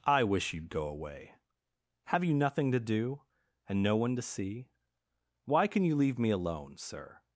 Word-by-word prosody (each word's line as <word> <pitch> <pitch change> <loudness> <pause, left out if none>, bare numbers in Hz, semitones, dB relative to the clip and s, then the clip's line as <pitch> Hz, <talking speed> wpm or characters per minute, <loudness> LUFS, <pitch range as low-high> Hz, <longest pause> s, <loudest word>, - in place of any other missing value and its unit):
'I 145 -2 +5
wish 100 -4 0
you'd 80 0 -10
go 75 -1 -3
away. 75 0 -11 0.7
Have 175 - +1
you 170 -3 +2
nothing 140 -1 +2
to 125 - +3
do, 115 +5 -2 0.5
and 100 0 0
no 105 +2 +3
one 120 +3 +1
to 125 - -3
see? 105 +3 -7 0.8
Why 155 - +4
can 205 -1 +1
you 165 -4 +3
leave 135 -3 +2
me 115 -1 +2
alone, 85 -8 -3
sir?' - - -12
115 Hz, 180 wpm, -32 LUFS, 95-140 Hz, 0.8 s, I